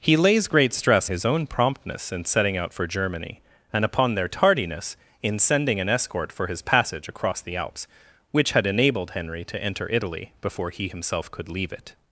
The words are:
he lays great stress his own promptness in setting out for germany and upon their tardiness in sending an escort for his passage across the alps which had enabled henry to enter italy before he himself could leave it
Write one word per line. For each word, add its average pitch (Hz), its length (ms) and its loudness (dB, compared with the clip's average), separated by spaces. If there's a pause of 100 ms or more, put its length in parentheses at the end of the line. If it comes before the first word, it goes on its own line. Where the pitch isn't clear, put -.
he 156 140 6
lays 196 300 4
great 139 260 4
stress 101 380 4
his 90 180 -4
own 147 220 0
promptness - 680 -2
in 87 140 -6
setting 101 320 2
out 87 160 -4
for 87 140 -2
germany 90 540 -4 (300)
and 107 140 2
upon 120 300 2
their 92 120 0
tardiness 101 720 0 (240)
in 107 160 -2
sending 139 420 2
an 92 80 -2
escort 95 440 -2
for 92 160 -4
his 87 160 -6
passage 117 440 0
across - 360 -4
the 87 120 -10
alps - 320 -8 (440)
which 147 220 2
had 110 140 4
enabled 104 440 2
henry 82 340 -6
to - 180 -8
enter 98 280 -4
italy 92 500 -2
before 92 300 -4
he 87 180 -6
himself 85 420 -6
could 82 200 -12
leave 92 220 -4
it - 220 -14 (180)